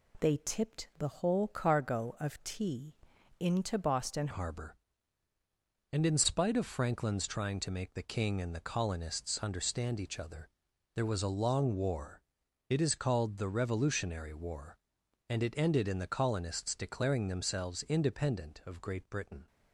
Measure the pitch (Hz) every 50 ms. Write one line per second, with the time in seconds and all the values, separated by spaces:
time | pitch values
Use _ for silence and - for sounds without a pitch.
0 | _ _ - - - 156 147 - _ - - - 220 - - - - - _ -
1 | 151 135 - - - 175 180 196 208 208 - - - 170 156 151 131 - 127 113
2 | 113 120 - - 156 147 - - - - - - 214 185 139 120 139 151 - _
3 | - - - _ _ _ - _ 175 175 175 185 185 - - 208 180 156 135 127
4 | - - - 151 147 143 - 95 90 82 82 - - - - _ _ _ _ _
5 | _ _ _ _ _ _ _ _ _ _ _ _ _ _ _ _ _ _ - 147
6 | 160 165 156 143 - - - - 175 214 226 247 202 - - - 127 123 120 -
7 | - 110 104 98 - - - 110 104 101 98 95 - - 92 90 92 - _ 95
8 | - - - 120 110 104 101 95 90 87 82 85 - - - 117 117 107 92 85
9 | 82 80 - - - - - - - 104 95 90 - - - 123 120 123 123 104
10 | 95 - - - 85 82 78 76 78 _ _ _ _ _ _ _ _ _ _ 123
11 | 117 110 110 95 98 98 98 98 110 120 131 139 143 131 104 92 98 98 87 78
12 | 71 - - - _ _ _ _ _ _ _ _ _ _ 131 143 165 151 - -
13 | - 127 123 120 117 110 101 98 107 98 95 113 127 120 113 110 135 151 - -
14 | - 90 82 80 78 76 76 76 85 85 82 73 73 - - _ _ _ _ _
15 | _ _ _ _ _ - 120 113 113 117 - 147 151 170 156 131 104 98 95 92
16 | 90 - - - 131 127 110 92 87 82 - - - - - - 95 - - -
17 | 123 135 143 123 104 95 92 90 85 - - 95 90 90 90 - - - 151 160
18 | 156 131 - - 147 147 120 90 82 76 78 - - 98 92 87 - 101 95 95
19 | - _ - 101 95 - 95 69 - _ _ _ _ _